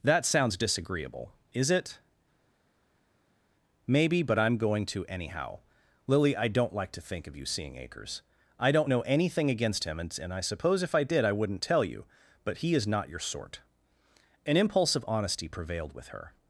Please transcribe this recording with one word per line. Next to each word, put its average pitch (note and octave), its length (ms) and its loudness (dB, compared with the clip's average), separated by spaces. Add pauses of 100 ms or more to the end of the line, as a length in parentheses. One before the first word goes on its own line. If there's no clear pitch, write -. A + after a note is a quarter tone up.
"That D3+ 220 4
sounds B2+ 320 4
disagreeable. D#2+ 720 -4 (220)
Is C3 160 2
it?" - 300 0 (1900)
"Maybe, D#3 340 4
but A#2+ 160 2
I'm A2 220 4
going G#2+ 280 2
to F#2 200 -6
anyhow, D#2+ 540 -8 (480)
Lily. C#3+ 280 4
I A#2 120 0
don't A#2 260 0
like G2 180 -4
to - 80 -10
think F2 280 -8
of D2 80 -14
you C2+ 100 -10
seeing C#2 300 -8
Akers. A#1+ 460 -12 (360)
I C3 140 4
don't D3 180 4
know B2+ 140 2
anything D3+ 480 2
against A2+ 340 0
him, D#2+ 160 -6
and E2+ 220 -8
and F2 120 -6
I F#2 60 -4
suppose F3+ 420 0
if F3 140 -2
I D3 80 4
did C3+ 220 2
I G#2 80 4
wouldn't G2+ 280 -2
tell D#3+ 220 2
you. A#1 220 -6 (400)
But F#2 140 -4
he E3 140 2
is G#2+ 140 2
not G#2 220 0
your D#2+ 100 -10
sort." - 400 -8 (840)
An D3 100 4
impulse F#3+ 400 4
of B2+ 120 -2
honesty G#2 400 -2
prevailed D#2+ 460 -6
with - 160 -14
her. - 220 -14 (180)